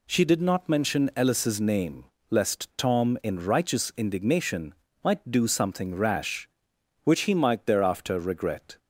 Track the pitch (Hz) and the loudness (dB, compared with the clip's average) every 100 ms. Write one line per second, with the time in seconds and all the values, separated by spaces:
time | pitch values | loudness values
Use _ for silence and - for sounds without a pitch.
0 | - - 160 165 180 180 - 151 139 147 | -2 0 4 4 2 0 0 0 0 0
1 | 139 - 127 117 120 104 107 104 85 65 | 0 2 0 2 -2 0 0 0 -2 -8
2 | - _ _ 110 98 - - - 131 120 | -20 _ _ 0 0 -4 -10 -4 0 2
3 | 120 123 110 92 87 127 175 123 - - | 0 -2 -4 -4 0 0 0 -4 -4 -4
4 | 107 95 104 175 - 92 76 - _ _ | -4 -2 0 0 -2 -6 -8 -14 _ _
5 | 180 202 127 120 113 - 98 - 92 90 | -4 -2 0 0 2 0 -2 -2 -8 -2
6 | 107 90 - - - _ _ _ _ _ | 0 0 -4 -10 -12 _ _ _ _ _
7 | - 160 - 185 135 117 - 104 95 90 | 0 0 2 2 2 2 2 2 2 0
8 | - 92 87 85 90 73 - - | -4 -4 -2 -2 -4 -4 -12 -20